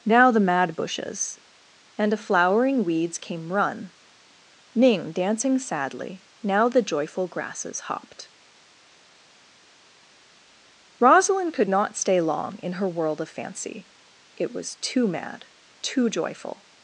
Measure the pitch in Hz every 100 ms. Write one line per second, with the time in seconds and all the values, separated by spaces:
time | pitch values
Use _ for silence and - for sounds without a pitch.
0 | 214 233 254 220 190 180 180 160 - -
1 | - - - - - _ _ _ _ -
2 | 214 214 - 185 180 208 262 269 175 165
3 | 170 - - 170 160 196 165 - 185 _
4 | - _ _ _ _ _ _ 214 254 190
5 | 156 160 185 220 269 262 - 156 135 123
6 | 120 190 _ _ 208 196 240 254 202 151
7 | 156 - 180 170 - - - - - -
8 | - - - _ _ _ _ _ _ _
9 | _ _ _ _ _ _ _ _ _ _
10 | _ _ _ _ _ _ _ _ _ _
11 | 240 339 381 381 349 311 196 190 208 -
12 | - 185 160 151 - 190 180 180 196 170
13 | 156 156 156 - 117 - - - - _
14 | _ _ _ - 175 240 170 - - 262
15 | 226 160 - - - _ _ - - -
16 | 233 180 156 - - - _ _